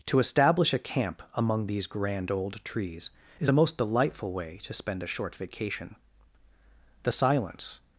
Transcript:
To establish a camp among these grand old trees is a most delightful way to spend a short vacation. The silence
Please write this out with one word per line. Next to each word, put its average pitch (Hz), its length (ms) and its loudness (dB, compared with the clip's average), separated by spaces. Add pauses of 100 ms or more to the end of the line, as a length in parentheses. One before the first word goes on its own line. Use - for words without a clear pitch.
To 135 120 4
establish 151 540 4
a 131 60 0
camp - 420 -4 (140)
among 110 320 0
these 101 200 -4
grand 101 440 -4
old 98 320 -4
trees 85 480 -6 (280)
is 143 120 4
a 139 100 6
most 156 180 4
delightful 110 560 0
way 87 300 -6
to - 100 -10
spend 92 300 -4
a 87 100 -6
short 101 220 -6
vacation. 98 600 -8 (1080)
The 120 100 2
silence - 680 0 (200)